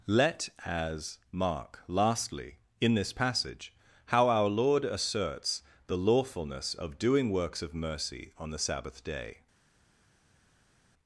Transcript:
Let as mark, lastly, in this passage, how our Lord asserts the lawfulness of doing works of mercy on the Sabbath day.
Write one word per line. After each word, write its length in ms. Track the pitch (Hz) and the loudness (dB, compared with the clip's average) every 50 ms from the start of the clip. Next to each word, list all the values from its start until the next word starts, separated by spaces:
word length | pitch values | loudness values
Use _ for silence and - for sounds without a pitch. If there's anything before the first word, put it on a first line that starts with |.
| _ | _
Let 420 | - 101 117 139 165 170 - - - _ - - | 4 4 4 4 4 2 -4 -10 -10 _ -12 -8
as 540 | 92 87 85 80 80 80 78 80 - - _ _ _ | -4 -4 -2 -2 -2 -4 -6 -8 -12 -14 _ _ _
mark, 520 | - 90 92 90 80 69 57 - - - - | -4 0 0 0 0 -4 -8 -12 -20 -20 -10
lastly, 680 | - 90 95 104 113 117 - - - - 71 60 67 - _ _ _ _ _ | -2 2 2 4 4 2 0 -4 -6 -8 -10 -10 -12 -16 _ _ _ _ _
in 160 | 127 117 117 | 2 4 4
this 180 | 104 95 - - | 4 2 0 -2
passage, 580 | - 127 127 120 - - 135 120 - - - _ _ _ _ _ _ _ | -2 -2 0 0 -2 -4 -4 -8 -12 -16 -18 _ _ _ _ _ _ _
how 220 | - 120 120 123 123 | 2 4 6 6 6
our 200 | 117 107 104 101 | 6 4 4 4
Lord 340 | 104 107 123 139 143 143 143 | 4 2 4 4 4 2 2
asserts 800 | 113 107 95 - - - 110 95 78 67 - - - - - _ - - _ _ | -2 -2 -2 -4 -2 -2 -2 -2 -2 -4 -4 -4 -6 -6 -6 _ -18 -20 _ _
the 120 | - 95 | -4 -2
lawfulness 760 | 90 92 104 117 131 131 - - 90 80 71 67 67 - - - | 2 4 4 4 4 4 0 -6 -8 -6 -6 -6 -6 -6 -6 -6
of 240 | - 87 82 71 | -6 -8 -10 -6
doing 320 | - 104 120 135 143 131 113 | 0 2 4 4 4 4 2
works 320 | 95 92 87 82 - - | 2 0 0 -2 -4 -8
of 140 | - 78 80 | -8 -6 -6
mercy 580 | 82 80 80 78 76 - - 67 - - - _ - | -4 -4 -4 -4 -4 -6 -8 -8 -12 -14 -16 _ -12
on 100 | 82 78 | -10 -8
the 100 | 78 78 | -6 -4
Sabbath 440 | - - 78 67 64 76 - - _ | -4 -4 -4 -4 -6 -10 -14 -10 _
day. 380 | - 78 65 60 55 - - _ _ _ _ _ _ _ _ _ _ _ _ _ _ _ _ _ _ _ _ _ _ _ _ _ _ _ _ _ _ _ _ _ | -8 -8 -6 -8 -10 -14 -18 _ _ _ _ _ _ _ _ _ _ _ _ _ _ _ _ _ _ _ _ _ _ _ _ _ _ _ _ _ _ _ _ _